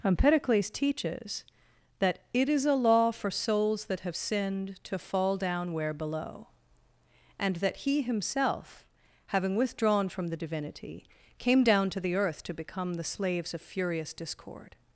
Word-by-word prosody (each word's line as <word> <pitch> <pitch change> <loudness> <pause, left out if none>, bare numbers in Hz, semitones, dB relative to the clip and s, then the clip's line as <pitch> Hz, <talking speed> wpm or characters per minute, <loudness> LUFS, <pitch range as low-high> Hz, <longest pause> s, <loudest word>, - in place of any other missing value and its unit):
Empedocles 225 - +4
teaches 280 +5 -2 0.6
that 185 -3 +2
"it 260 +3 +3
is 290 -2 +3
a 290 - +5
law 230 -3 +6
for 215 -2 -4
souls 215 +1 +1
that 190 -2 -3
have 175 -2 -6
sinned 195 -2 -2
to 190 - -4
fall 190 +1 0
down 175 -2 -2
where 155 -1 -2
below;" 155 +1 -6 0.9
and 195 -3 0
that 195 +2 0
"he 280 +1 +1
himself, 250 +2 -1 0.4
having 190 -1 0
withdrawn 215 -4 +2
from 180 -2 -5
the 165 - -4
divinity, 155 -2 -8 0.3
came 255 +1 +5
down 200 -5 +5
to 195 - -4
the 180 -1 -1
earth 195 -6 0
to 175 - -6
become 180 +2 -5
the 165 - -5
slaves 175 -1 -2
of 170 - -7
furious 170 -5 -3
discord." 165 -2 -10
195 Hz, 155 wpm, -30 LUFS, 175-225 Hz, 0.9 s, law